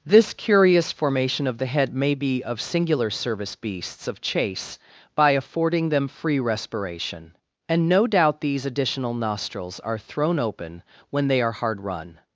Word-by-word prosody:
This 210 +7 +7
curious 185 -5 +5
formation 135 -1 0
of 125 -3 -3
the 130 - -1
head 135 0 0
may 140 +2 +1
be 135 -2 -1
of 120 -1 -6
singular 155 -7 0
service 105 -2 -4
beasts 95 -7 -8
of - - -5
chase, 95 - -3 0.3
by 150 -1 +6
affording 165 +4 0
them 140 -2 +1
free 145 +1 -2
respiration: 95 -8 -4 0.3
and 165 0 +3
no 190 +6 +5
doubt 160 -8 +3
these 140 -2 -2
additional 130 -2 -2
nostrils 105 -5 -5
are 115 0 -4
thrown 150 +9 -1
open 85 -8 -5 0.3
when 140 0 0
they 135 -2 +3
are 115 -1 +1
hard 110 -2 -3
run. 85 -4 -8
130 Hz, 160 wpm, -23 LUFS, 110-150 Hz, 0.3 s, This